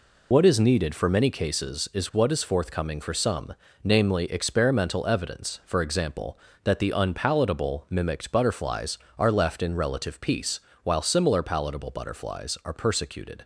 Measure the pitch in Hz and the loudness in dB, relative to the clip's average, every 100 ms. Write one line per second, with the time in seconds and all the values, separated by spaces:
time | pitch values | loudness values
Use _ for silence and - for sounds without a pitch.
0 | _ _ _ 135 185 113 110 123 80 - | _ _ _ 6 6 6 6 4 2 0
1 | 90 98 131 - 80 - 69 71 - 101 | 2 4 2 0 -4 -4 -6 -6 -4 -4
2 | 92 107 120 156 - 92 85 - 78 76 | -2 2 2 0 0 0 0 -4 -4 -6
3 | - - 120 80 - - - _ 95 107 | -6 -2 -2 -2 -8 -16 -20 _ 2 4
4 | 101 90 87 - - 113 123 127 90 92 | 4 2 0 -4 -2 2 2 2 0 -2
5 | 92 110 87 - - - - 92 80 87 | 0 0 -2 -8 -10 -12 -4 -2 0 -2
6 | 80 65 53 - - _ - 95 101 - | -2 -6 -10 -12 -20 _ 0 2 0 2
7 | 95 85 123 156 113 76 71 71 - 90 | 0 0 0 2 0 0 -2 -4 -4 -2
8 | 85 73 - 113 123 - 69 55 57 - | -2 -4 -2 0 2 -2 -4 -4 -6 -10
9 | _ - 113 104 80 - 87 85 73 67 | _ 0 2 4 0 0 -4 -2 -2 -4
10 | - - - 87 - - _ _ 87 80 | -8 -6 -4 -2 -4 -8 _ _ -2 -2
11 | - 175 170 95 82 80 73 73 67 - | 2 2 4 2 0 -4 -4 -6 -8 -10
12 | - - 55 50 - - - 82 117 - | -10 -10 -8 -8 -8 -8 -8 -2 0 0
13 | - - - - | -6 -10 -14 -16